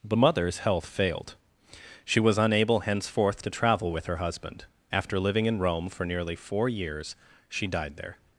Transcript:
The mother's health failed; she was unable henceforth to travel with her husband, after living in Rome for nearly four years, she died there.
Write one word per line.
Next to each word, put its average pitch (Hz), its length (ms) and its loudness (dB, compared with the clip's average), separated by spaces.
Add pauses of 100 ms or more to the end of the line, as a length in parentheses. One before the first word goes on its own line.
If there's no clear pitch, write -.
The 107 140 2
mother's 113 420 4
health 92 260 0
failed; - 500 -2 (680)
she - 160 2
was 110 180 6
unable 110 440 4
henceforth 101 640 0
to 104 60 -4
travel 95 420 2
with 80 160 -6
her 87 100 -4
husband, - 480 -8 (260)
after 98 280 -2
living 101 280 2
in 113 120 0
Rome 87 300 0
for 90 160 -6
nearly 87 300 -4
four 107 340 -4
years, 80 460 -6 (340)
she - 180 -4
died 78 300 -4
there. - 220 -12 (200)